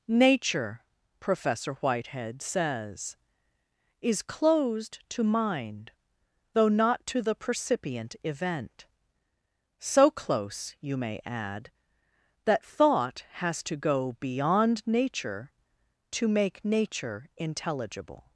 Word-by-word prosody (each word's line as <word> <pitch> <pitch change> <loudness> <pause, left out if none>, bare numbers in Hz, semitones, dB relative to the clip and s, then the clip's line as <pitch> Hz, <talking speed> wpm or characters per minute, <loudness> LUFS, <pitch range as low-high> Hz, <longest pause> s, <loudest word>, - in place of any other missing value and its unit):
"Nature," 230 - +4 0.4
Professor 180 -6 -1
Whitehead 125 -2 -3
says, 135 - -3 0.8
"is 225 -5 +1
closed 275 -9 +1
to 235 - -2
mind," 170 - -1 0.6
though 220 -1 +6
not 225 +3 +3
to 255 - -1
the 220 -1 0
percipient 150 - -3
event; 160 +3 -5 0.9
so 280 +2 +7
close, 105 - -4
you 140 -2 -4
may 115 -4 -5
add, 105 -3 -7 0.7
that - - +4
thought 275 - +3
has 170 -2 -3
to 165 - -4
go 140 -4 0
beyond 185 - +2
nature 245 +3 -1 0.6
to 230 - 0
make 205 -2 +1
nature 165 - -1
intelligible. 155 - -6
170 Hz, 100 wpm, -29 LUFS, -, 0.9 s, so